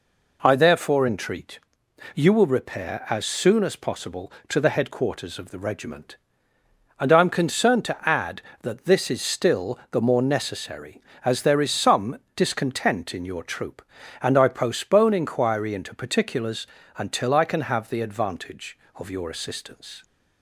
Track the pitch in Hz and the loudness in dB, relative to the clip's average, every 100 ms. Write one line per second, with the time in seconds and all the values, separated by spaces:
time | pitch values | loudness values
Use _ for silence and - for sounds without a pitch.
0 | _ _ _ _ 135 135 165 170 - 143 | _ _ _ _ 2 6 6 4 2 0
1 | 127 98 - 90 - - _ _ _ _ | 2 -2 -6 -10 -10 -20 _ _ _ _
2 | - - 151 220 170 123 - 110 85 95 | -12 2 4 6 4 2 -2 -10 -8 -10
3 | - 110 - - 180 220 185 - - 101 | -4 -4 -4 2 4 4 0 -4 -6 -6
4 | - 90 90 - _ 151 139 - 139 - | -10 -12 -14 -18 _ 0 2 0 -4 -2
5 | 120 - 90 - 92 92 107 104 80 71 | -4 -4 -12 -12 -14 -8 -8 -8 -10 -14
6 | - - _ _ _ _ _ _ _ _ | -18 -20 _ _ _ _ _ _ _ _
7 | 139 160 180 - 170 - 233 247 - - | 4 6 6 0 -2 2 2 2 -2 -4
8 | - 147 87 92 - - 123 110 156 185 | 0 0 -2 -10 -18 -12 -10 -8 2 2
9 | - 127 - - 185 110 90 123 - 127 | 2 -6 -4 0 2 2 -2 -8 -4 0
10 | 117 123 131 143 - - - 76 73 - | 4 4 2 0 -2 -10 -12 -14 -16 -20
11 | _ - 127 127 151 147 135 - 254 160 | _ -4 -2 2 2 2 2 2 4 2
12 | 101 - _ - 180 - 135 - - 101 | 0 -10 _ -2 -2 0 -4 0 -2 -2
13 | 85 95 90 90 - - 87 - _ - | -6 -10 -8 -8 -10 -10 -10 -12 _ -20
14 | - - 127 135 127 - 123 - - 202 | -20 -2 2 6 4 2 -4 -4 4 4
15 | 226 202 143 - 117 110 107 98 - - | 6 2 -2 0 0 0 -4 -6 -8 -12
16 | 123 - - 131 113 113 - - - - | -2 -2 0 -4 -4 -8 -12 -20 -20 -10
17 | 104 - 123 147 165 165 127 117 107 117 | -6 -4 2 2 2 -2 -2 -2 -2 -6
18 | 110 104 104 85 - 80 - - _ - | -4 -2 -4 -4 -12 -16 -18 -20 _ -14
19 | 92 92 85 82 - - - - - - | -10 -8 -8 -8 -10 -10 -14 -20 -20 -20
20 | _ _ _ _ | _ _ _ _